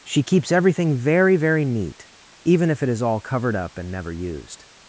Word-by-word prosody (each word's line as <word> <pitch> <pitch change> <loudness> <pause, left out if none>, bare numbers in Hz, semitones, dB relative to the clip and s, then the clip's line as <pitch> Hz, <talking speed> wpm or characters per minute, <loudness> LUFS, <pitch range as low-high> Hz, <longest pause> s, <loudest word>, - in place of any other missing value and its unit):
She 145 - 0
keeps 185 +3 +1
everything 175 -4 +3
very, 180 +9 +4
very 160 -1 +1
neat, 105 - -6 0.3
even 175 0 +3
if 155 - -2
it 140 - -1
is 120 0 -2
all 115 -2 0
covered 125 0 -3
up 90 -1 -8
and 90 0 -10
never 90 -2 -9
used. 85 -7 -11
130 Hz, 195 wpm, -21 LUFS, -, 0.3 s, very